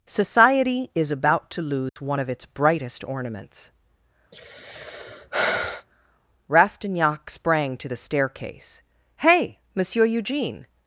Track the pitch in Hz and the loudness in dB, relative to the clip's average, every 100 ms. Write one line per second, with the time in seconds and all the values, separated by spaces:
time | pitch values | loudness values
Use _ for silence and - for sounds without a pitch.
0 | - - 196 - 240 269 254 247 262 165 | -4 -2 2 6 6 6 2 0 -2 -2
1 | 147 139 147 165 _ - 156 139 131 - | -2 2 2 2 _ -6 -2 -2 -4 -6
2 | 139 143 131 127 - - 147 165 123 - | -4 -4 -2 -6 -8 2 2 2 -4 -8
3 | - 135 123 104 - - - _ _ _ | -8 -8 -6 -10 -12 -20 -20 _ _ _
4 | _ _ _ - - - - - - - | _ _ _ -20 -20 -20 -20 -18 -16 -16
5 | - - - - - - - - _ _ | -16 -18 -8 -2 0 0 -4 -10 _ _
6 | _ _ _ _ - 156 202 - 202 180 | _ _ _ _ 4 4 6 0 -6 0
7 | 156 151 - - 165 160 139 127 127 120 | 0 0 -12 -6 0 0 0 -6 -8 -8
8 | - 147 135 - - - - - _ _ | -2 0 -2 -4 -14 -14 -16 -16 _ _
9 | _ _ 311 349 240 - _ 196 185 233 | _ _ 2 4 0 -8 _ -4 -2 2
10 | 226 226 202 285 190 92 - _ | 2 2 -4 -4 -4 -6 -18 _